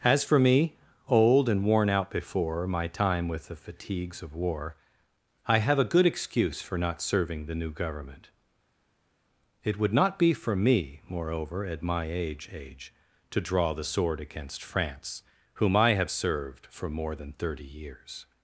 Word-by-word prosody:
As 140 +4 +5
for 145 0 +5
me, 135 +5 +5 0.3
old 120 +2 +6
and 100 -2 +1
worn 110 -1 +4
out 100 -1 +1
before 85 -1 -3
my 85 -2 -2
time 90 0 0
with 80 -2 -6
the - - -10
fatigues 90 -2 -8
of 80 -4 -11
war, 80 -2 -4 0.7
I 115 - +5
have 140 +6 +2
a 130 - +2
good 180 +1 +7
excuse 175 - 0
for 90 - -6
not 85 -1 -3
serving 85 -4 -1
the 80 - -6
new 80 -1 -5
government. 75 -4 -8 1.3
It 105 -1 -2
would 105 -1 +1
not 195 +8 +3
be 170 -1 +6
for 110 -9 -3
me, 95 - +2
moreover, 85 +1 -5
at 80 -3 -7
my 85 -2 -2
age 80 -3 -5
age, 65 -1 -13 0.4
to - - 0
draw 85 -2 0
the 75 0 -7
sword 85 -3 -1
against 75 -2 -10
France, - - -4 0.3
whom 105 -2 +2
I 115 +1 +7
have 90 -3 0
served 70 -3 -3
for - - -7
more 80 0 -5
than 75 +1 -12
thirty 75 -2 -6
years. 70 -1 -13
85 Hz, 170 wpm, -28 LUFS, 80-105 Hz, 1.3 s, good